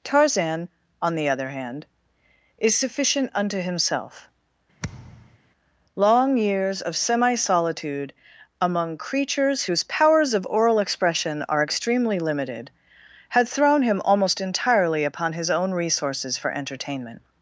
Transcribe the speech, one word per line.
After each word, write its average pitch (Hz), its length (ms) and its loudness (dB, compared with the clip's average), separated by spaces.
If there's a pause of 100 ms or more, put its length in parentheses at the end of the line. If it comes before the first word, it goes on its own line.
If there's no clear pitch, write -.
Tarzan, 175 640 2 (320)
on 170 140 0
the 156 160 0
other 131 200 -2
hand, 135 360 -10 (720)
is 220 180 2
sufficient 269 640 -2
unto 202 240 -2
himself. 170 720 -4 (1600)
Long 247 420 4
years 196 460 0
of 165 160 -6
semi 240 380 2
solitude 165 800 -2 (480)
among 170 340 0
creatures 269 720 -2
whose 175 180 -2
powers 311 520 4
of 190 120 0
oral 220 320 2
expression 165 720 -2
are 151 160 2
extremely 233 560 0
limited 135 500 -4 (600)
had 240 180 2
thrown 294 340 4
him 214 200 2
almost 196 380 2
entirely 185 640 2
upon 160 280 -2
his 165 180 -4
own 180 220 0
resources 156 640 -2
for - 140 -4
entertainment. 135 680 -8 (200)